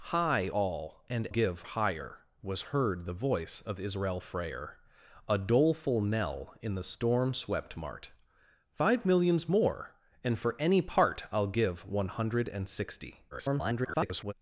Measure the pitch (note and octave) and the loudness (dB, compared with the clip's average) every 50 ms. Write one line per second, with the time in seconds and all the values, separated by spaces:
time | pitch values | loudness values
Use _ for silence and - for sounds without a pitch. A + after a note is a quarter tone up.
0 | - - - E3+ E3+ D#3+ C#3 G#2+ F#2 F#2+ - G#2 G2+ F#2 E2+ D2+ D#2 - - - | -6 0 0 0 2 2 2 2 0 0 0 0 0 0 0 -4 -6 -10 -12 -18
1 | _ _ B2 A#2+ A2+ - - A2+ A2+ F#2+ F2 F2+ - - - A#2 G#2+ G2+ F2 D#2 | _ _ -4 -2 -2 0 2 2 2 2 2 -4 -10 -6 -2 0 2 2 0 -2
2 | C#2 - - - _ _ _ _ - F#2+ F#2+ - - - - C#3+ C3 G#2+ F#2 F2+ | -8 -10 -12 -18 _ _ _ _ -6 -4 -4 -4 -4 -2 0 2 2 2 0 0
3 | F2 F2 F2 F2+ B2+ C#3 B2 E2+ E2 - - - - - G2+ F#2 F#2+ G2+ F#2+ G2 | -4 -6 -4 -2 0 0 0 0 -2 -6 -8 -8 -6 -8 -6 -4 -4 -4 -2 -2
4 | G2 F#2+ F#2 F2+ - - - F2+ F2 E2 C2 B1+ D2 - - _ _ _ _ - | -2 -2 -2 -4 -6 -6 -6 -4 -4 -4 -6 -8 -8 -10 -12 _ _ _ _ -20
5 | - - - - - - G#2+ G2 F#2+ G2 A#2 B2+ D3+ D#3+ D#3 - - C#3+ B2 A2+ | -20 -20 -20 -20 -2 0 0 0 2 4 4 6 6 4 2 0 0 0 0 2
6 | G#2 G#2 G#2+ A2 G2+ D2 C#2 C#2 - - - - - A2 G2 F#2+ F2+ - - - | 2 2 0 0 0 -2 -4 -8 -10 -12 -14 -8 -6 -4 -4 -2 -4 -4 -4 0
7 | A#2+ A#2 A#2+ B2 B2+ C3 B2+ - - - G2+ D#2+ - - - E2 D#2+ D2 - - | 2 2 2 2 2 0 -2 -4 -2 -2 -2 -2 -2 -6 -10 -8 -8 -8 -10 -12
8 | - - - _ _ _ _ _ _ _ _ _ _ _ _ - D3+ F#3+ A#3+ A#3+ | -16 -18 -20 _ _ _ _ _ _ _ _ _ _ _ _ 0 2 2 2 2
9 | - F#3 F#3 F3+ F3 F3 E3+ E3 - - F3 G#3+ G3 G#2+ - - - - _ _ | 4 4 4 6 6 6 4 4 2 2 2 4 4 2 0 -2 -10 -14 _ _
10 | _ _ _ _ - B2+ A#2 - - A#2+ - - D3+ E3+ F#3+ F#3+ E3 F#3 - G3 | _ _ _ _ -2 -2 0 2 0 -2 0 2 2 4 4 4 2 4 4 4
11 | E3+ G2 - - - - - G#2+ G2+ G2 F#2+ A2+ A2+ F#2+ F2 F2 - - F#2+ G#2 | 4 4 2 -4 -10 -2 0 0 0 2 2 2 2 2 0 -4 -8 -2 -2 -2
12 | G2 F2+ - - A2+ A2 A2+ A#2+ A#2+ - - G2+ F#2+ F#2 - - G2+ - - - | -2 -2 -2 -2 -2 0 0 0 -2 -2 -4 -6 -4 -4 -4 -4 -4 -6 -6 -10
13 | - B1 - - _ _ - - - C3+ C#3 C#3+ - A#2 A#2+ A#2 B2+ - - D#3 | -12 -14 -16 -20 _ _ -14 -4 -2 -2 0 0 0 -2 0 0 -2 -2 -2 -2
14 | F3+ - - - - G2+ G2+ _ | -2 -2 -4 -6 -6 -6 -8 _